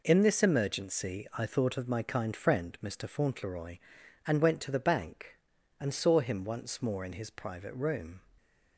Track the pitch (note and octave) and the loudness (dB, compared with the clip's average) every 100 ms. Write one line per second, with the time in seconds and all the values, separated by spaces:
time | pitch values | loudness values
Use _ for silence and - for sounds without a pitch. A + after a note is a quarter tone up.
0 | - F3+ G#3 - G3+ C#3 G2+ - G2 - | 6 6 6 6 4 4 2 -2 -6 -6
1 | F#2+ F#2+ - - A2+ - B2+ C3+ B2 A#2 | -4 -6 -8 -6 -2 2 2 0 -2 -2
2 | A2+ B2+ A2 G#2 - A#2 F2 - G#2 - | 0 0 -2 0 2 2 0 -8 -10 -8
3 | A2 - D3 A#2+ F#2+ F2+ E2+ F2 - - | -8 -2 -2 -2 -6 -6 -10 -14 -18 -20
4 | - _ - D3+ D#3+ D3+ - C3+ E3 D3+ | -20 _ -2 4 4 2 -4 0 2 0
5 | D#2+ - - _ _ _ _ _ C#3+ - | -2 -14 -20 _ _ _ _ _ -6 0
6 | E3+ D#3+ A#2+ G2+ G2 A#2 A#2+ - A#2+ G2 | 4 4 4 -4 -4 -6 -8 -6 -4 -4
7 | F#2 F2 F2 - G#2 F2+ G2+ B2 D3 C3 | -6 -8 -10 -10 -10 -8 -10 -4 -4 -4
8 | D#2+ F#2 _ _ _ _ _ | -8 -14 _ _ _ _ _